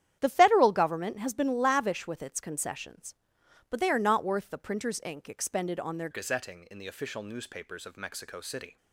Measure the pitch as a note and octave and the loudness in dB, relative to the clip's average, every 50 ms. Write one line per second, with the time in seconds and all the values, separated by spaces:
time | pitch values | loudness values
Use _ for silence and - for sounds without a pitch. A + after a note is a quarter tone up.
0 | _ _ _ _ - C4+ - - F4 G4+ A4+ G4 C4+ G#3+ F#3 F#3+ E3+ D#3 E3 D#3+ | _ _ _ _ -2 0 8 8 10 10 10 8 8 6 6 4 2 2 2 -4
1 | F3 G3 - G#3 G#3+ C4 G#3+ A#3 C#4+ C4+ B3+ A#3+ B3 C4 C4+ C#4+ A3+ G#3 F3 - | -4 -6 -6 -4 -6 -4 -2 0 0 0 2 2 4 4 4 4 2 0 -4 -2
2 | - F3 D#3+ - D3 C3+ _ - - E3+ D#3 C#3+ - A2 D#2+ - - - - - | -6 -8 -8 -8 -10 -10 _ -10 -8 -6 -6 -4 -4 -6 -6 -8 -12 -14 -16 -18
3 | - - - _ _ _ _ _ _ _ _ _ _ _ - A3+ F4+ F#4 D#4 A#3 | -18 -20 -20 _ _ _ _ _ _ _ _ _ _ _ -4 0 2 2 2 2
4 | G#3 G#3 A3 - - F#3 G3 G3+ G3 _ - D3+ - - G3 G#3+ - A#3+ G#3+ - | 4 4 2 2 2 0 -2 -2 -4 _ -14 -12 -6 -6 -6 -4 -2 -4 -6 -4
5 | - F3+ D3+ D3 _ - A2+ - - - - F#3 F3+ F3 F3 E3 - D#3+ D#3+ E3 | -8 -8 -10 -10 _ -16 -10 -8 -8 -4 -2 -2 -2 -2 -4 -4 -4 -6 -6 -6
6 | E3 D#3+ - G#2 G2 - C3 B2+ - - F2+ F2 E2+ - G2+ G2+ G2 F#2+ - - | -6 -6 -6 -8 -2 -2 -2 -2 -2 -8 -14 -16 -18 -16 -14 -12 -12 -12 -8 -8
7 | C#3 C3 - A2+ G#2 G#2 A2+ A#2+ A2+ - - F2+ F2 - F2+ F2 - - F2 G2+ | -8 -6 -6 -8 -8 -6 -8 -8 -10 -10 -12 -12 -12 -10 -12 -12 -12 -14 -12 -10
8 | G2 F#2 - - F#2+ - - F2 - - - C3+ - - _ _ _ _ | -12 -10 -10 -12 -12 -12 -12 -12 -10 -8 -10 -10 -10 -12 _ _ _ _